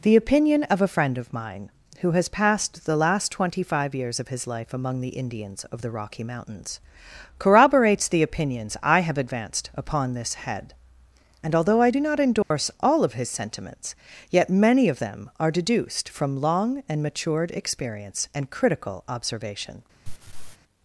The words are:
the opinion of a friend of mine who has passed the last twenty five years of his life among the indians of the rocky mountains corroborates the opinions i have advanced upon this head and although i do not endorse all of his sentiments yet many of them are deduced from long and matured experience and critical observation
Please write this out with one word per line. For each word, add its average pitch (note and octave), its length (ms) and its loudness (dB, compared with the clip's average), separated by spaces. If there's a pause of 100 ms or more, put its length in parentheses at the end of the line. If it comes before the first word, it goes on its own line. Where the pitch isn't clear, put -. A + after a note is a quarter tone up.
the G#3+ 140 6
opinion D4 480 4
of F#3+ 180 0
a G3 60 4
friend C3+ 320 0
of A#2+ 120 -12
mine G#2 380 -10 (300)
who F3 140 0
has E3+ 140 2
passed - 600 -2
the D#3 80 0
last E3 360 0
twenty F3+ 300 -2
five C#3+ 320 -2
years B2 260 -4
of B2 100 -8
his B2+ 180 -6
life A#2 260 -8
among B2+ 260 -4
the B2+ 160 -6
indians A2 500 -8
of A2+ 180 -10
the A#2+ 80 -6
rocky A2 320 -8
mountains A#2+ 560 -10 (580)
corroborates A3 720 6
the E3 160 2
opinions B2+ 580 -4
i E3 200 4
have E3 180 -2
advanced B2 560 -6
upon C3 400 -2
this A#2 180 -6
head - 400 -8 (680)
and D#3 100 -2
although G#3 300 4
i B3 80 6
do B3 100 2
not D4 220 0
endorse G#3+ 580 2
all D4 240 4
of D#3 120 0
his B2 140 -4
sentiments - 640 -10 (360)
yet F3+ 200 2
many A3 380 4
of C#3 140 0
them G#2 400 -8
are D#3+ 100 2
deduced F3 600 -2
from C#3 320 -4
long G#3 480 0
and D3+ 120 -2
matured D#3+ 500 -2
experience G#2+ 840 -6
and C#3 160 -6
critical C3+ 580 -2
observation A2+ 760 -8 (1040)